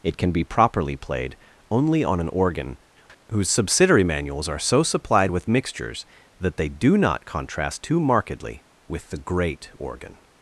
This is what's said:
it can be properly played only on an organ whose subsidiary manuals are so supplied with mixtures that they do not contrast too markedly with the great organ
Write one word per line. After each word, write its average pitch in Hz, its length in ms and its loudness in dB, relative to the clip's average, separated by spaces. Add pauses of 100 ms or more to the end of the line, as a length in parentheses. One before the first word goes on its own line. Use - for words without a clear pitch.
it 85 140 -2
can 90 140 2
be 82 120 0
properly 82 520 0
played 65 420 -6 (320)
only 151 340 2
on 87 160 0
an 82 100 -2
organ 76 480 0 (540)
whose 101 180 0
subsidiary 123 540 4
manuals 71 460 -2
are 76 100 -6
so 135 240 2
supplied 104 480 2
with 87 180 -2
mixtures 113 580 -4 (340)
that 90 160 -2
they 78 120 -2
do 113 300 2
not 104 280 0
contrast 73 580 -6
too 165 160 0
markedly 104 640 -2 (240)
with - 220 -8
the 80 80 -8
great 85 600 -2
organ 64 400 -12 (240)